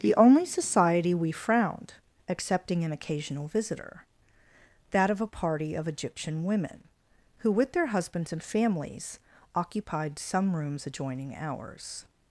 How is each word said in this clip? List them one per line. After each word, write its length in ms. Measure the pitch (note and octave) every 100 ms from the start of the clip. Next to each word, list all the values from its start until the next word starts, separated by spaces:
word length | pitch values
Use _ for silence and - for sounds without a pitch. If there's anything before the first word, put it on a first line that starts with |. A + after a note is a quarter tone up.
The 140 | G#3
only 300 | - A#3 C#4+
society 680 | F4 - - G#3+ F3 E3+ E3+
we 180 | F3 D#3+
frowned, 600 | D#3 - A#3 F#3+ - - - _ _ -
excepting 560 | F3+ - F#3 - E3+
an 80 | E3
occasional 560 | D3+ - D3+ D3+ C#3 D3+
visitor, 580 | G#3+ G#3+ - - - - _ _ _ _ _ _ _ _
that 220 | G3 F#3+
of 100 | G3+
a 60 | A3
party 480 | - E3+ D#3 D#3
of 120 | E3 D#3+
Egyptian 560 | D3+ C3+ - - D#3
women, 420 | F3 G#3+ D#3 - - _ _ _ _ _
who 120 | A3+
with 220 | G3+ C4+
their 140 | F4 D#4
husbands 460 | G#3 F3 F3 D#3+
and 80 | D#3+
families 760 | - G#3 A#3 F3+ C#3+ - - - _ - _
occupied 640 | F3 E3+ G#3+ - D#3 D#3 D3
some 380 | - F#3 G3
rooms 320 | E3 D3 C#3+ D3+
adjoining 480 | - C3+ C3 C3+
ours. 720 | - D#3 C3 - - - - - _ _